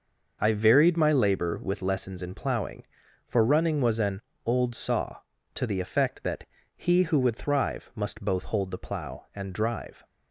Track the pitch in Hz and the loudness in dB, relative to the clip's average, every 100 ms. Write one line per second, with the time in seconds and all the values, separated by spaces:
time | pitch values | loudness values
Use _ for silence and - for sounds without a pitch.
0 | _ _ _ _ 110 107 110 131 165 160 | _ _ _ _ -2 4 6 6 6 4
1 | 156 147 101 95 87 98 95 98 92 95 | 2 4 2 2 0 -2 -2 -2 -2 -2
2 | - 92 90 95 135 120 69 55 - _ | -4 -6 -8 -6 -2 -2 -4 -8 -18 _
3 | _ _ _ 120 113 151 165 151 123 110 | _ _ _ 0 4 2 2 2 0 2
4 | 104 95 _ _ - 127 123 117 - 113 | 0 -2 _ _ -2 0 0 -2 -2 -2
5 | - - _ _ _ - 117 95 90 - | -4 -10 _ _ _ -6 -2 -2 -2 0
6 | 135 - 90 82 - _ _ _ - 175 | -2 -2 -6 -6 -10 _ _ _ 2 2
7 | 175 147 127 117 - 143 92 58 - - | 2 2 2 0 -2 0 -2 -4 -10 -6
8 | 107 - 98 92 - 107 95 92 - 95 | -6 -4 -2 -2 0 -2 -2 -6 -6 -6
9 | 73 67 - 101 98 92 110 104 50 - | -6 -10 -12 -10 -8 -2 -2 -2 -8 -16
10 | _ _ _ | _ _ _